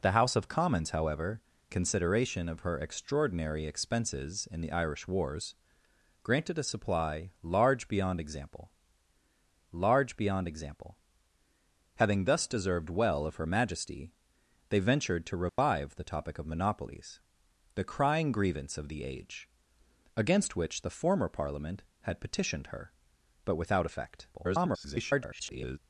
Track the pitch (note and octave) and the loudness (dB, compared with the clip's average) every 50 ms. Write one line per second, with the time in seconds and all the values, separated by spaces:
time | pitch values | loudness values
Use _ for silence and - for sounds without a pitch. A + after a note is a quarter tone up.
0 | - F#2+ F#2+ A2+ A#2+ B2+ - A2+ - _ - - E3+ F3+ B2+ E2+ D#2+ - - D#2 | 4 6 6 6 6 6 4 0 0 _ 0 0 2 2 2 0 0 0 0 0
1 | D#2+ D#2 D2+ D2+ D#2+ F#2 A2+ A2 _ _ _ _ _ _ - F#2+ F2 - - G2 | 0 0 0 -2 -2 -4 -4 -6 _ _ _ _ _ _ -2 -2 0 0 0 2
2 | F2 F2 G2 A#2 B2+ - - G2 F2 E2+ D#2+ - - F2+ E2+ C#2+ D#2+ - - - | 2 4 4 4 2 0 -2 -4 -4 -4 -6 -4 -2 -2 -2 -2 -4 -6 -8 -12
3 | - - C3+ D3 D3+ B2+ F2+ E2 D#2+ D#2 D2+ D#2 D#2 D2+ - - - - A#2 A#2 | -6 -2 0 0 2 0 0 -2 -2 -2 -2 -2 -4 -6 -6 -6 -4 -2 -2 -2
4 | A2+ - - C2+ C#2 D2 F#2 G#2 - - - E2 E2+ D#2 D#2+ F2 E2+ D#2+ D2 - | -2 -2 -4 -6 -6 -6 -6 -8 -8 -8 -6 -6 -4 -2 0 0 0 0 -2 -4
5 | - - F#2 F#2+ E2 C2+ D2 D#2 - - - _ _ _ _ _ _ _ _ _ | -4 -2 0 0 0 0 -2 -6 -8 -10 -14 _ _ _ _ _ _ _ _ _
6 | _ _ _ _ _ - A#2+ D3+ - - E3+ D#3+ C3+ - - - - - F#2 E2 | _ _ _ _ _ 0 0 2 2 -2 -4 -4 -4 -4 -6 -6 -2 0 0 2
7 | D#2+ D#2 D2+ D#2 E2+ F#2 - _ - E2 F2+ G2+ A#2 C3 C3+ A#2+ - - G#2+ G2 | 2 0 -2 -4 -8 -10 -14 _ -4 0 4 6 6 6 4 2 -2 -2 0 0
8 | F#2+ F#2 F#2 E2 D#2+ D2+ D#2 C#2+ C#2 - - - - - _ _ _ _ _ _ | 2 2 0 -2 -4 -6 -8 -10 -10 -10 -14 -16 -18 -18 _ _ _ _ _ _
9 | _ _ _ _ _ _ _ _ _ _ _ _ _ _ - E2+ F2+ G#2 B2 C#3 | _ _ _ _ _ _ _ _ _ _ _ _ _ _ -4 2 4 6 6 6
10 | C#3 A#2+ - - G#2+ G2+ F#2+ F#2+ F#2 E2+ D2+ D#2 D2+ C#2+ D2 _ - - - _ | 4 2 -2 0 0 2 2 2 0 -2 -6 -8 -10 -10 -10 _ -16 -18 -18 _
11 | _ _ _ _ _ _ _ _ _ _ _ _ _ _ _ _ _ _ _ - | _ _ _ _ _ _ _ _ _ _ _ _ _ _ _ _ _ _ _ 4
12 | A#2 - G3+ G3 - - D3 E3 - - - A2 F2+ F#2+ F2+ F2 D#2 D#2+ E2+ F#2+ | 4 4 4 2 4 2 2 2 0 -2 -2 0 0 2 0 0 0 -2 0 2
13 | A#2 G#2 E2 D2 D2+ D#2 - - D#2+ D#2+ F2+ A2 A#2+ F2+ F2 - - - - - | 2 2 2 0 -2 -4 -4 -4 -4 0 2 0 0 0 -2 -8 -8 -10 -10 -12
14 | C#2 D#2+ _ _ _ _ _ _ _ _ _ _ _ _ G#2 G2+ F#2 A#2 C3+ D3 | -12 -14 _ _ _ _ _ _ _ _ _ _ _ _ 2 4 4 4 4 4
15 | - - F2+ E2+ E2 - - F2 F2+ F2 _ - C3+ D3+ G2+ D2 C#2+ C#2+ - - | 2 0 0 -2 0 -4 -4 -2 -2 0 _ 2 2 4 2 0 -2 -6 -8 -12
16 | D#2+ - - D2+ - D#2+ D2+ - D2 D2 D#2 E2 F#2 G#2 G#2 - - - - - | -10 -6 -6 -6 -6 -6 -8 -8 -6 -4 -2 2 2 2 0 0 -6 -10 -10 -14
17 | - - - - _ _ _ _ _ _ _ _ _ _ _ G#2 F#2+ - - - | -16 -18 -20 -20 _ _ _ _ _ _ _ _ _ _ _ -6 -6 -4 0 2
18 | C#3 C#3+ D3+ D#3+ D#3+ D3 A2+ G#2 G2+ F#2 D2+ C#2+ C#2 C#2+ - - D2+ C#2+ D#2 D2 | 2 4 4 2 2 2 2 4 2 2 2 0 -6 -8 -8 -8 -8 -8 -6 -6
19 | C2 C2+ C2+ C2 - - - - - _ _ _ _ _ _ _ _ _ _ _ | -6 -6 -6 -8 -10 -14 -14 -16 -16 _ _ _ _ _ _ _ _ _ _ _
20 | _ _ _ A2+ G#2+ A2 F3+ G#3 G3+ - - F2+ E2 D#2 - - - F2+ - - | _ _ _ 0 4 6 6 4 4 2 0 -2 -2 -2 -2 -6 -6 -6 -6 0
21 | - E3+ G3 F3+ G#2+ D#2+ - - D2 C#2+ C#2+ D2 D2 D#2+ F#2+ - - _ _ _ | 2 2 4 4 2 0 -2 -2 -4 -2 -2 -4 -4 -6 -6 -8 -10 _ _ _
22 | - F#2 E2+ - - - - - F3+ - - D2 C#2+ - - - - - _ _ | -6 -6 -4 -4 -6 -4 -2 -2 -2 -2 -2 -6 -6 -8 -10 -12 -12 -14 _ _
23 | _ _ _ _ _ _ _ _ _ - F2+ D#2+ E2+ - G2+ F#2 E2 E2 - - | _ _ _ _ _ _ _ _ _ 0 2 2 2 2 4 2 2 2 -2 -6
24 | - - - - - _ - - - F2+ F#2+ - F3+ F#3 - - - C#3 C#3 A#2+ | -8 -8 -12 -20 -20 _ -18 -6 -2 0 2 2 2 2 0 -2 -4 -6 -4 -4
25 | - - C#3+ C#3 - - - - - - - B2+ C3 B2+ C3+ - _ | 0 0 0 0 0 -4 -10 -10 -10 -10 -8 -6 -6 -6 -6 -8 _